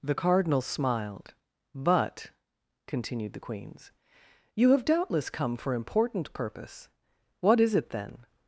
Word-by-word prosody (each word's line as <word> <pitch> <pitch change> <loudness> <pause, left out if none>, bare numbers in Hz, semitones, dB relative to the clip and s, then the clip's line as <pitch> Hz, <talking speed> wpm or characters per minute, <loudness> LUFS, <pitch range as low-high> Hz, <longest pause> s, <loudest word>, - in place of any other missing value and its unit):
The 145 +1 -1
cardinal 175 -5 +3
smiled. 115 -7 -3 0.4
"But," 170 +6 +1 0.6
continued 115 -3 -5
the - - -11
queens, - - -11 0.6
"you 250 +4 +6
have 270 -2 +5
doubtless 315 - +1
come 120 0 -3
for 130 +1 -3
important 200 - -1
purpose. 110 -5 -9 0.5
What 220 +5 +6
is 225 -2 +4
it, - - +1
then?" 115 +2 -9
145 Hz, 125 wpm, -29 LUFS, -, 0.6 s, you